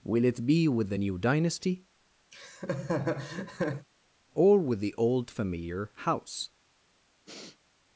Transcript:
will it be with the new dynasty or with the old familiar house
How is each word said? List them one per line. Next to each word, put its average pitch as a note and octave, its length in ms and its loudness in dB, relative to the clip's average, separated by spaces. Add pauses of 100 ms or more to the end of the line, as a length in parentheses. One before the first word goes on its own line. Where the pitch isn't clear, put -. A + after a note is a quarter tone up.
will A#2 220 2
it A#2+ 200 0
be D#3+ 220 4
with A2+ 220 2
the G2+ 80 -2
new G2 220 0
dynasty E3 680 0 (2500)
or G3 240 6
with B2 200 0
the G2+ 180 -4
old A#2+ 340 2
familiar F2+ 680 -4
house - 540 -6 (1500)